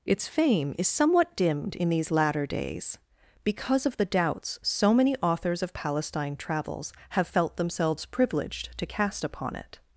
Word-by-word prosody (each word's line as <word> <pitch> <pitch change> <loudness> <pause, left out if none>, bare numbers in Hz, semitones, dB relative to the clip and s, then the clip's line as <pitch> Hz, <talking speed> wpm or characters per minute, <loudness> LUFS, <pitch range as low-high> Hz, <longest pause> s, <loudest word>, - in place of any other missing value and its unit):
Its - - +1
fame 215 - +2
is 180 - +3
somewhat 335 - +4
dimmed 170 0 0
in 175 -2 0
these 160 -1 0
latter 150 -2 +3
days, 70 - -5 0.5
because 260 +6 0
of 280 - 0
the 205 - +2
doubts 175 -4 0
so 205 +1 +4
many 260 +3 +5
authors 175 -3 0
of 185 -1 -4
Palestine 150 -1 -3
travels 155 -1 -5 0.2
have 185 -4 +1
felt 170 -2 0
themselves 170 -2 -1
privileged 65 - -2
to - - -3
cast 205 -1 -2
upon - - -5
it. - - -14
170 Hz, 165 wpm, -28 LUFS, 150-210 Hz, 0.5 s, many